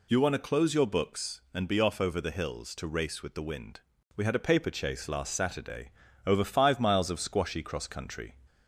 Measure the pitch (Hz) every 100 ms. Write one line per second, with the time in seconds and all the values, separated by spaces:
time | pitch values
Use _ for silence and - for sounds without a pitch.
0 | _ 120 143 139 - 143 165 147 123 90
1 | - - - - _ 92 90 104 107 -
2 | 92 85 80 - 78 58 58 - 82 80
3 | 80 - - - 78 73 53 - _ _
4 | _ - 104 120 - 165 - - 73 65
5 | - 73 67 - 92 - 58 58 60 _
6 | - _ - 98 98 - 139 123 113 98
7 | 85 85 - 101 90 85 73 73 - 73
8 | 58 - 55 - - _